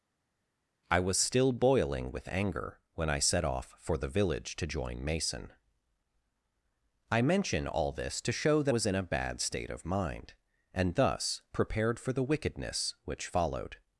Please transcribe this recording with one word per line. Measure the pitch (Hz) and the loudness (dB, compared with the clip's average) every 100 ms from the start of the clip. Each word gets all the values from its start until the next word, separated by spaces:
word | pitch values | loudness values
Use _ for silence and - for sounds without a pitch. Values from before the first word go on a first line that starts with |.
| _ _ _ _ _ _ _ _ _ | _ _ _ _ _ _ _ _ _
I | 87 | 2
was | 92 95 | 4 0
still | - 127 131 | 2 4 4
boiling | 120 123 131 71 69 64 | 4 4 6 2 -2 -4
with | - - | -8 -4
anger | 92 101 64 - - _ | -2 0 -2 -8 -12 _
when | - 78 | -4 -2
I | 71 | 2
set | - 87 | 2 2
off | 76 64 - - | 0 -2 -6 -12
for | - 76 | -4 -2
the | 69 | 0
village | 80 95 62 - - | 2 2 0 -6 -6
to | 82 | -4
join | 80 64 60 | -4 -4 -4
Mason. | 71 80 - 58 - - _ _ _ _ _ _ _ _ _ _ _ _ _ _ _ | -2 -2 -2 -6 -12 -18 _ _ _ _ _ _ _ _ _ _ _ _ _ _ _
I | 113 | 2
mention | 127 190 190 80 69 | 4 2 2 -2 0
all | - 73 | -2 -2
this | 69 64 - | -2 -6 -4
to | - | -4
show | 98 156 151 | 0 2 4
that | 143 | 4
was | 120 | 2
in | 107 | 2
a | 95 | 0
bad | 92 69 64 60 | 0 -2 -2 -4
state | - 67 58 | -4 -4 -6
of | 60 80 | -8 -2
mind, | 98 85 57 - - _ _ _ | 0 0 -6 -12 -20 _ _ _
and | 92 92 | 0 2
thus | 87 120 53 - - _ | 4 2 2 -4 -6 _
prepared | - 104 110 110 117 | -2 0 2 0 0
for | - | -2
the | 127 | -2
wickedness | 127 151 - - - - - - | 0 0 -2 -4 -6 -4 -6 -6
which | - 69 - | -10 -8 -2
followed. | 90 80 65 50 - _ | 0 0 -2 -8 -14 _